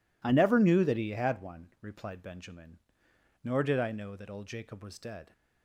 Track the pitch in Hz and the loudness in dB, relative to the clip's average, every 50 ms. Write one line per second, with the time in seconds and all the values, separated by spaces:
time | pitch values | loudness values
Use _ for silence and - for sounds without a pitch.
0 | _ _ _ _ - 120 123 143 180 202 247 240 220 175 170 190 185 147 120 110 | _ _ _ _ 0 4 6 6 6 6 6 6 6 6 6 6 4 4 2 0
1 | 113 107 104 104 120 131 127 98 95 92 85 82 85 - _ _ - 104 104 - | -2 -4 -4 -2 -2 -2 -2 -4 -8 -14 -14 -14 -18 -20 _ _ -16 -16 -14 -12
2 | - 104 92 92 90 95 87 90 - - 87 85 80 82 82 _ _ _ _ _ | -12 -12 -12 -12 -14 -14 -14 -14 -16 -16 -18 -18 -20 -20 -20 _ _ _ _ _
3 | _ _ _ _ _ _ _ _ - 120 123 135 147 143 143 127 120 110 110 104 | _ _ _ _ _ _ _ _ -6 -2 0 0 2 2 0 0 0 -2 -4 -8
4 | 104 101 101 98 104 101 101 101 104 - - 113 107 - 113 95 104 101 - - | -10 -12 -12 -14 -14 -14 -12 -14 -12 -12 -12 -12 -12 -14 -16 -16 -14 -16 -16 -14
5 | - 117 110 87 78 _ _ _ _ _ _ _ | -14 -14 -14 -14 -16 _ _ _ _ _ _ _